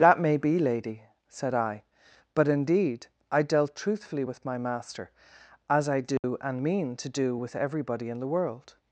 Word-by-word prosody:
"That 170 Hz, +1 st, +10 dB
may 155 Hz, -3 st, +4 dB
be, 150 Hz, +3 st, +3 dB
lady," 115 Hz, -7 st, -1 dB, 0.2 s
said 130 Hz, -2 st, -4 dB
I; 110 Hz, -3 st, 0 dB, 0.5 s
"but 155 Hz, -1 st, +5 dB
indeed 145 Hz, -2 st, +2 dB, 0.3 s
I 145 Hz, +2 st, +5 dB
dealt 145 Hz, -1 st, +2 dB
truthfully 205 Hz, -9 st, -3 dB
with 130 Hz, +1 st, -7 dB
my 125 Hz, -1 st, -3 dB
master, 120 Hz, -1 st, -6 dB, 0.6 s
as 145 Hz, 0 st, +4 dB
I 135 Hz, -1 st, +2 dB
do 125 Hz, -2 st, -2 dB
and 130 Hz, -1 st, -4 dB
mean 160 Hz, -7 st, 0 dB
to 140 Hz, -, -7 dB
do 130 Hz, -2 st, 0 dB
with 120 Hz, 0 st, -6 dB
everybody 135 Hz, -5 st, -3 dB
in 120 Hz, +1 st, -6 dB
the 130 Hz, +1 st, -4 dB
world." 160 Hz, -7 st, -2 dB
135 Hz, 175 wpm, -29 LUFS, 125-150 Hz, 0.6 s, That